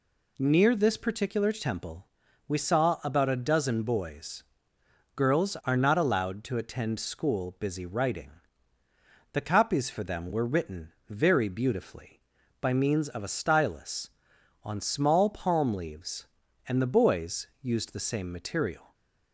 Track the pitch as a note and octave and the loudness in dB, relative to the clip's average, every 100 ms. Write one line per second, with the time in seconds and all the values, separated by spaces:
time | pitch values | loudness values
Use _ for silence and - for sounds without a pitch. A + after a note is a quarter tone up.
0 | _ _ _ - C3+ D#3 G#3+ A3+ G#3+ - | _ _ _ -2 2 6 4 4 2 0
1 | B3 A3 G3 G#3+ G#3 G#3+ C3 F#2 E2+ E2 | -4 -2 -2 0 -2 -2 -4 -4 -8 -12
2 | - _ _ _ - D3 - D#3+ E3 E3 | -18 _ _ _ -4 -2 2 4 4 0
3 | C#3+ C#3 C3+ B2+ B2 D#3+ C3+ A2+ A2 A2+ | 0 2 2 0 0 0 2 -2 0 -2
4 | E2+ D2+ - - _ _ _ _ _ _ | -4 -12 -14 -16 _ _ _ _ _ _
5 | _ - C3+ D3 G3 - - B2+ C#3 E3+ | _ 0 2 4 2 -2 0 2 4 4
6 | D3 G2 F#2+ G2 - A#2+ - - A2 A2 | 4 2 0 -6 -4 -4 -4 -4 -2 -2
7 | - - D#3 G#2 F2+ - G#2 F#2 F2 G#2 | -6 -2 0 0 -4 -6 -6 -6 -6 -2
8 | C3 F2 C#2 D2+ _ _ _ _ _ _ | -2 -2 -10 -20 _ _ _ _ _ _
9 | _ _ _ C#3+ - F#3 - D3+ B2 - | _ _ _ -8 2 2 4 0 -2 -6
10 | F#2 F2 F2 A2 A#2+ D#3 - F2+ D#2 _ | -4 -4 -2 -2 0 0 -2 -10 -12 _
11 | _ G#2 E3 E3 G#2+ F#2 B2+ F#2+ - - | _ 0 4 4 2 0 0 -2 -6 -18
12 | - _ _ _ _ _ C3 B2+ C#3 D3+ | -20 _ _ _ _ _ 0 2 2 2
13 | C#3+ A2 G2+ - - D#3 C3+ D2 - - | 0 -6 -6 -4 2 4 2 -2 -10 -10
14 | - _ _ _ _ _ A2 G#2 - - | -10 _ _ _ _ _ -8 -6 -4 0
15 | C#3+ E3 G#3 - F#3 E3 C3+ G2 E2 D2+ | 2 4 2 0 0 2 0 -2 -6 -10
16 | - - - _ _ _ - B2+ B2+ G3+ | -12 -12 -14 _ _ _ -4 0 2 4
17 | A3+ F#2 E2+ - - _ B2+ A#2 - G2+ | 4 2 -2 -8 -10 _ -2 -2 -2 -6
18 | - A2 F#2 F2 - E3+ A2 D#2+ - _ | -4 -4 -6 -8 -6 -2 -2 -4 -18 _
19 | _ _ _ | _ _ _